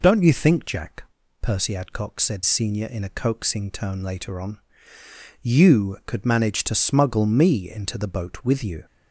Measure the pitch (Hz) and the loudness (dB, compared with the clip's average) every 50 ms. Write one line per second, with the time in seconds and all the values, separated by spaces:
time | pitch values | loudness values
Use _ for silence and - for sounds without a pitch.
0 | - 180 214 214 175 170 143 - - 175 175 156 - - - 92 78 - _ - | 6 4 4 6 4 4 4 6 4 2 2 2 -2 -6 -8 -8 -8 -10 _ -20
1 | - _ _ _ _ _ _ _ - 113 101 95 - - 104 92 92 - - - | -20 _ _ _ _ _ _ _ -2 -2 -2 -2 -2 -4 -6 -8 -8 -10 -8 -8
2 | 107 - _ - - - 107 92 - - - - 113 107 104 104 107 - - 113 | -8 -8 _ -6 -4 -4 -4 -4 -4 -4 -2 -2 -2 -2 -2 -4 -6 -6 -6 -6
3 | 98 95 - - - 117 113 - - - - 110 101 101 - - - 98 95 95 | -6 -6 -8 -2 -2 -2 -2 -2 -6 -6 -6 -4 -6 -6 -6 -6 -6 -4 -4 -4
4 | 95 95 95 92 - - 95 90 92 101 107 - _ _ _ _ _ - - - | -4 -6 -6 -8 -8 -10 -10 -8 -8 -10 -10 -12 _ _ _ _ _ -20 -20 -20
5 | - - - - - - _ _ - 120 120 139 180 190 139 110 101 98 98 - | -20 -20 -20 -20 -20 -20 _ _ -4 0 6 8 8 8 8 6 4 -2 -6 -10
6 | _ - - 101 - 123 117 117 113 110 104 - - - 110 - - - - 139 | _ -8 -8 -4 0 0 2 2 2 0 -2 -4 -6 -4 -4 -4 -2 2 2 2
7 | 143 131 - 110 107 107 110 127 160 190 147 101 90 - - 107 101 - - 104 | 2 4 2 0 2 4 4 4 4 4 2 0 -4 -8 -8 -8 -8 -6 -6 -6
8 | 104 95 - 95 87 90 - - - 120 139 135 127 98 85 78 - _ _ _ | -6 -4 -4 -6 -6 -6 -10 -6 -2 -2 0 0 -2 -6 -8 -8 -12 _ _ _
9 | _ _ | _ _